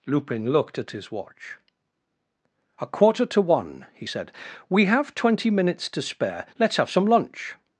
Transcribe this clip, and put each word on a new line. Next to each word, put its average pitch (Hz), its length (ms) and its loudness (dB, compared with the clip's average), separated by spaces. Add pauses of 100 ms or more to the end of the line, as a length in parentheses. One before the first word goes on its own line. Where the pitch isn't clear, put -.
Lupin 131 440 -2
looked - 280 0
at 117 120 -8
his 104 200 -12
watch: - 480 -12 (1200)
"A 127 60 -8
quarter 220 400 4
to - 140 2
one," 98 520 0
he - 140 -14
said. 104 260 -8 (380)
"We 196 200 4
have 262 260 0
twenty 226 360 2
minutes 180 380 0
to - 140 -6
spare. 92 440 -6 (120)
Let's 220 180 0
have - 140 0
some 185 160 2
lunch." - 480 0 (260)